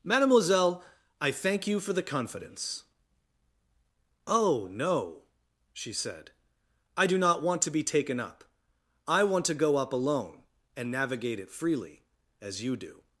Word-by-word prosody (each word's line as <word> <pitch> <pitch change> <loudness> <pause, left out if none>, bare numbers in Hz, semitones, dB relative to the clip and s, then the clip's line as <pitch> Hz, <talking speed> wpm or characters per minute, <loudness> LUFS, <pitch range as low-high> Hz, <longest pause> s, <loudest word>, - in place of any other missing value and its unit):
"Mademoiselle, 200 -8 +5 0.4
I 140 -2 +2
thank 195 +6 -1
you 205 0 +1
for 200 0 -3
the 185 - 0
confidence." 135 - -6 1.4
"Oh, - - +2
no," - - -2 0.5
she - - -9
said; - - -6 0.7
"I 190 - +6
do 185 0 +3
not 175 -4 +3
want 175 0 0
to 165 - -1
be 155 0 0
taken 140 -5 0
up. 120 - -9 0.6
I - - +5
want 190 -3 +2
to 160 -2 +1
go 145 -2 +4
up 135 0 -2
alone 135 0 -2 0.3
and 120 -1 -6
navigate 125 -3 -3
it 95 - -14
freely, 165 0 -4 0.4
as 100 0 -8
you 130 +1 -2
do." - - -15
155 Hz, 145 wpm, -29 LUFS, 130-185 Hz, 1.4 s, I